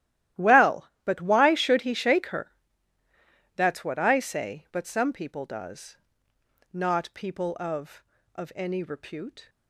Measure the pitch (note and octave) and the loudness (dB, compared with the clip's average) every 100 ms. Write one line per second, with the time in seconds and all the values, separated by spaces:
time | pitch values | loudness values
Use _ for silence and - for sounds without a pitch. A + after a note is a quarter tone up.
0 | _ _ _ - F#3+ C4 F#3+ - _ _ | _ _ _ -2 8 8 8 2 _ _
1 | - F#3 F3 G#3+ C#4+ D#4+ - B3+ B3 A#3+ | -6 -4 2 6 6 4 2 0 0 -2
2 | A#3+ D#4+ - F3 - _ _ _ _ _ | 2 2 0 -10 -10 _ _ _ _ _
3 | _ _ _ _ _ - F3+ - E3 C3+ | _ _ _ _ _ 0 0 0 -6 0
4 | F#3 C4+ - D3+ G#2+ C#3 _ F3+ E3+ A3 | 2 2 0 -6 -6 -10 _ -10 -6 -2
5 | C4+ - D3+ D3 C3+ A2+ F2+ D2+ - - | -2 -4 -10 -10 -10 -10 -10 -14 -20 -20
6 | _ _ _ _ _ _ _ F3+ F3+ F3 | _ _ _ _ _ _ _ -6 -2 -2
7 | - - G3 F3+ F3 E3+ E3+ D#3 D3 - | -4 -12 -12 -6 -6 -6 -6 -6 -8 -20
8 | _ _ _ - E3+ - F3+ F#3 D#3+ D3 | _ _ _ -14 -14 -10 -6 -6 -8 -12
9 | - D3+ A3+ - - _ | -12 -12 -12 -16 -20 _